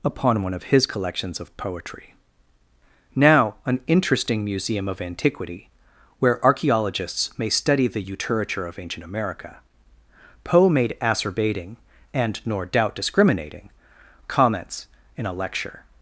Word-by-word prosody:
Upon 125 -6 +1
one 95 -1 -4
of 90 - -10
his 135 -2 +5
collections 90 - -5
of - - -14
poetry, 90 -4 -10 1.0
now 140 -6 +7
an 125 0 0
interesting 135 - +2
museum 100 0 -3
of 95 - -6
antiquity 90 - -4 0.5
where 125 -2 +2
archaeologists 115 -6 +1
may 110 - -3
study 140 +2 +3
the 110 -4 -3
Uterature 100 0 -3
of 85 +3 -11
ancient 85 -2 -9
America, 100 +1 -7 0.8
Poe 180 +2 +6
made 125 -8 +1
acerbating, 105 -2 -1 0.4
and 115 -6 -1
nor 100 -5 -3
doubt 90 - 0
discriminating, 75 - +1 0.6
comments - - +1 0.3
in - - -6
a 95 - -4
lecture. 95 +1 -6
105 Hz, 125 wpm, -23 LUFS, 95-125 Hz, 1.0 s, now